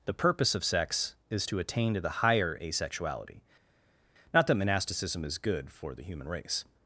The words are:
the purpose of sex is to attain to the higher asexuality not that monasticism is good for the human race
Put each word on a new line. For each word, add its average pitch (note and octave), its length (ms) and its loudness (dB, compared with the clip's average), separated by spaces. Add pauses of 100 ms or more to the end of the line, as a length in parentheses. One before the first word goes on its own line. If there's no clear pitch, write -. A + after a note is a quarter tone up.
the - 100 -2
purpose - 400 4
of F#2+ 80 -2
sex - 520 0 (140)
is G#2+ 160 0
to G2 160 -2
attain A2+ 360 0
to F#2+ 60 0
the E2 220 -2
higher G#2+ 360 4
asexuality D#2 800 -6 (920)
not E3 140 6
that D3+ 80 6
monasticism G2 680 0
is D2 140 -6
good D#2+ 340 -2
for C#2+ 220 -10
the B1+ 100 -12
human D#2 260 -8
race - 360 -6 (200)